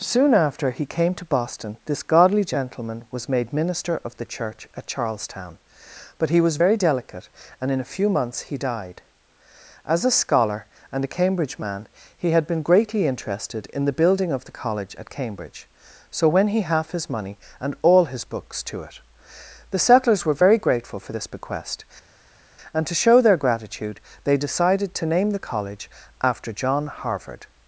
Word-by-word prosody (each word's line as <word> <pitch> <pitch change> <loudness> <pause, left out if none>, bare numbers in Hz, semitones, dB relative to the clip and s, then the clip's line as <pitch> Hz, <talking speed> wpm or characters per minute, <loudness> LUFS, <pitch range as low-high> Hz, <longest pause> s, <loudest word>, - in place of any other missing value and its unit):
Soon 260 +2 +4
after 145 - +2
he 140 +3 -5
came 170 +4 0
to 180 -2 -12
Boston 120 -5 -3
this 145 -2 -3
godly 185 +6 +6
gentleman 120 - -5
was 125 0 -7
made 125 -1 -1
minister 170 +2 -1
of 120 - -10
the 120 - -7
church 110 -2 -8
at - - -12
Charlestown. 105 -6 -6 0.6
But 160 -1 -1
he 170 0 +6
was 165 -1 +2
very 195 +6 +5
delicate 135 - -1 0.3
and 130 - -2
in 135 -1 0
a 130 - -10
few 200 +2 +1
months 125 -12 -1
he 140 - -7
died. 115 -9 -6 0.8
As 165 +6 +1
a 255 - +4
scholar 110 - +3 0.2
and 135 0 -2
a 135 - -5
Cambridge 180 -5 0
man 100 0 -7 0.3
he 175 - -1
had 165 -2 +3
been 165 -2 -2
greatly 200 +1 +3
interested 110 -3 -5
in 140 0 -2
the 140 0 -1
building 185 +1 +3
of 130 -2 -3
the - - -18
college 105 -4 -5
at 110 - -15
Cambridge. 120 -7 -9 0.4
So 160 - +3
when 190 +6 +4
he 220 +2 +1
half 160 -2 -1
his 175 -2 -4
money 100 -2 -6 0.2
and 140 +2 -4
all 180 +2 +8
his 130 -5 -7
books - - -7
to - - -7
it. - - -16 0.7
The 190 - -1
settlers 240 -5 +6
were 155 +3 +3
very 210 +5 +8
grateful 120 - -1
for - - -13
this - - -5
bequest, - - -8 0.9
and 160 0 0
to 170 - -4
show 235 +7 +7
their 205 -6 +6
gratitude 110 -5 -3 0.2
they 140 0 +3
decided 180 +7 +1
to 160 - -2
name 185 +6 +2
the 200 - -3
college 100 - -6 0.3
after 115 - 0
John 135 +6 -1
Harvard. 145 - -7
150 Hz, 180 wpm, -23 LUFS, 120-180 Hz, 0.9 s, all